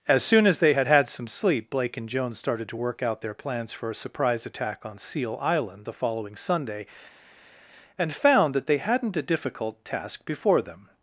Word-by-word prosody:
As - - +5
soon 220 -2 +7
as 185 - +4
they 155 -3 +6
had 135 -2 +2
had 145 -1 +6
some 120 - -1
sleep, 120 - +1
Blake 130 -2 -2
and 115 -2 -8
Jones 125 -3 -1
started 115 -2 -3
to 115 - -8
work 120 +1 -5
out 115 -3 -2
their 110 - -6
plans 120 -2 -6
for 115 - -7
a 110 - -6
surprise 120 +1 -1
attack 105 +2 -7
on 105 -2 -11
Seal 125 -1 -3
Island 105 - -2
the 115 - -8
following 110 -3 -5
Sunday, 110 - -2 1.1
and 165 -4 -2
found 260 - +5
that 135 +1 -2
they 150 -1 +4
hadn't 225 - -1
a 155 - 0
difficult 110 -9 -4
task - - -5
before - - +2
them. - - -17
125 Hz, 200 wpm, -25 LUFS, 110-155 Hz, 1.1 s, soon